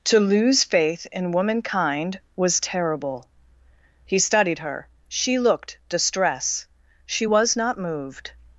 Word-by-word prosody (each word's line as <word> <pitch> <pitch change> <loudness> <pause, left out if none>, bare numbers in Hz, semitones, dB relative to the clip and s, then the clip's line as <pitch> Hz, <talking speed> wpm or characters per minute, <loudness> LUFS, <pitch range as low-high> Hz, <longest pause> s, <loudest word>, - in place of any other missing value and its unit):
To 225 - +6
lose 215 +7 +5
faith 165 +2 0
in 180 -1 -5
womankind 185 -4 -1 0.2
was 180 -1 +3
terrible." 150 -8 -4 0.8
He 190 - 0
studied 190 -4 +3
her. 150 -3 -9 0.2
She 255 0 0
looked 245 -2 0
distress: 175 +2 0 0.4
she 225 - -1
was 215 +2 +4
not 230 0 -1
moved. 150 -7 -8
185 Hz, 120 wpm, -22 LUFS, 160-220 Hz, 0.8 s, To